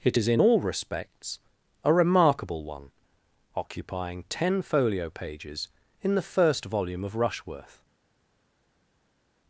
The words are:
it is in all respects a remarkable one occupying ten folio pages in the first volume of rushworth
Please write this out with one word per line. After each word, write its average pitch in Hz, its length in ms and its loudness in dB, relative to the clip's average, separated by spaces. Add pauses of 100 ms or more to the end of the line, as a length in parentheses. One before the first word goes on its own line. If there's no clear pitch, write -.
it 123 140 4
is 113 140 4
in 117 120 4
all 208 220 6
respects - 800 -6 (420)
a 151 120 2
remarkable 160 720 4
one 71 260 -12 (680)
occupying 90 720 -6
ten 185 340 0
folio 104 460 0
pages 76 640 -10 (320)
in 196 140 0
the 175 120 -2
first 160 380 2
volume 95 380 -2
of 101 120 -6
rushworth 110 640 -6 (1700)